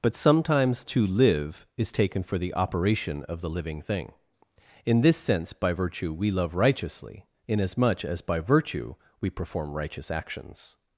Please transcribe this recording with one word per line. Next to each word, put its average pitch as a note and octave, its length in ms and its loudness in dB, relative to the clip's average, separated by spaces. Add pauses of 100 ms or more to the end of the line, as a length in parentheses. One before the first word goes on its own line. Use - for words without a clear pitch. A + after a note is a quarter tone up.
But A#2 140 2
sometimes D3 680 4
"to A#2 200 2
live" F#2 600 2 (100)
is A2 140 -2
taken F#2+ 320 0
for F#2 160 -4
the F2+ 160 -2
operation F2+ 720 0
of E2+ 160 -8
the F2 80 -6
living D#2+ 340 -6
thing: F2+ 300 -6 (720)
in A#2 180 4
this D#3+ 160 6
sense, E2+ 360 -2
by F2+ 200 0
virtue F2 420 -2
we G2 180 0
love F2 240 -2
righteously, F#2 720 -2 (220)
inasmuch G#2+ 560 0
as F2 160 -4
by E2+ 180 -2
virtue E2 560 0 (240)
we G2 100 -2
perform D#2+ 440 -6
righteous D2+ 380 -6
actions. - 680 -10 (200)